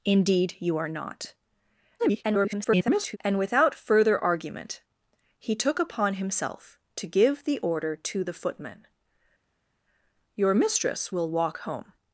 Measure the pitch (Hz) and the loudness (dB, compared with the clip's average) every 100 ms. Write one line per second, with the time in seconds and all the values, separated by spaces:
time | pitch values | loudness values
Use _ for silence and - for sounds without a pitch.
0 | - 196 185 185 180 - 175 160 160 160 | 4 4 4 2 2 -2 -2 -2 -4 -6
1 | - - - _ _ _ _ _ _ _ | -10 -12 -16 _ _ _ _ _ _ _
2 | 440 202 220 208 202 202 208 185 233 403 | 0 2 0 2 2 0 2 2 4 0
3 | - 208 202 196 196 247 311 - - 214 | -2 -4 -2 0 2 2 2 0 2 4
4 | 214 208 180 170 165 - - - _ _ | 4 2 2 -2 -4 -10 -12 -14 _ _
5 | _ _ _ _ - 214 277 302 330 - | _ _ _ _ -4 0 0 0 -4 0
6 | 202 190 190 - 147 - - _ _ - | -2 0 -4 -4 -6 -8 -18 _ _ -12
7 | 160 190 240 285 - 285 175 165 160 156 | -2 4 4 2 -4 -2 -2 -2 -4 -6
8 | - 196 180 170 180 - 135 - _ _ | -6 -4 -6 -4 -6 -6 -14 -16 _ _
9 | _ _ _ _ _ _ _ _ _ _ | _ _ _ _ _ _ _ _ _ _
10 | _ _ _ - 196 196 427 - - - | _ _ _ -2 2 4 2 0 -2 -4
11 | - 180 165 165 165 - - 131 - _ | -6 -4 -4 -2 -2 -4 -10 -10 -12 _
12 | _ | _